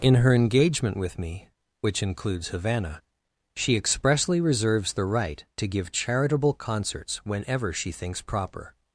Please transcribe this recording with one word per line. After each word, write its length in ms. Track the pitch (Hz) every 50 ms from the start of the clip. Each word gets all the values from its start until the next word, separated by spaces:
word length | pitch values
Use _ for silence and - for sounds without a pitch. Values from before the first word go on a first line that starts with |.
In 140 | - 131 131
her 180 | 123 120 131 123
engagement 640 | 120 120 110 110 131 151 175 147 - 127 104 95
with 220 | 98 95 90 - -
me 300 | 87 82 85 95 - _ _ _ _ _ _ _
(which 200 | - 107 95 -
includes 460 | 107 98 90 - - 107 92 87 82
Havana), 560 | - - 87 87 110 120 117 95 80 76 - _ _ _ _ _ _ _ _ _ _ _
she 180 | - - - 123
expressly 680 | 104 - - - - - 131 147 147 - - 175 170
reserves 520 | 170 160 139 107 110 110 110 110 95 -
the 120 | - 101 98
right 400 | 95 104 117 107 82 76 - - _ _
to 100 | - 110
give 240 | 101 92 98 90 87
charitable 640 | - - - - 123 127 139 143 151 143 135 147
concerts 720 | 135 _ - - 110 107 98 - - - - - - - _
whenever 480 | 104 104 101 - - 127 131 117 92
she 200 | 82 - - 95
thinks 280 | 80 - 90 90 87 -
proper. 560 | - - 117 101 92 - - 78 76 - _ _ _ _